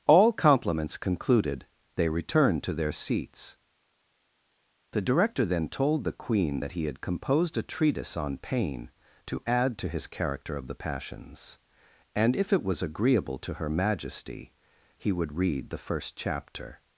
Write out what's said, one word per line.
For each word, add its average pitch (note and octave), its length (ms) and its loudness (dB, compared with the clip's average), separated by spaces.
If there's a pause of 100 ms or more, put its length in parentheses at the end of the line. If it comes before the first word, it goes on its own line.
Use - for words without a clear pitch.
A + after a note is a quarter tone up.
All G3+ 260 8
compliments F#2 640 4
concluded, F2 680 2 (280)
they E2+ 140 4
returned E2+ 540 2
to F2+ 100 -2
their D2+ 180 0
seats. - 640 -6 (1400)
The G#2+ 80 0
director C3+ 440 2
then E2 240 0
told C#3+ 340 0
the F2 80 0
queen E2 500 0
that - 140 -4
he E2 120 -2
had C#2 160 -4
composed C#3+ 560 0
a A2+ 60 -2
treatise A2 540 -2
on C#2+ 200 -2
Pain, C#2+ 540 -4 (360)
to - 180 -6
add B2 320 0
to F2 120 -4
his D#2 180 -4
character D2 500 -4
of C2 100 -8
the C2+ 80 -6
Passions, - 840 -10 (560)
and A2+ 200 4
if F#3+ 160 0
it F#3 120 2
was F#2 180 -2
agreeable E2 560 0
to - 180 -6
her D#2 140 -4
majesty, D#2 840 -4 (420)
he G2+ 160 -2
would D#2+ 240 -2
read D2 320 0
the C#2+ 80 -6
first - 400 -6
chapter. C2+ 640 -8 (200)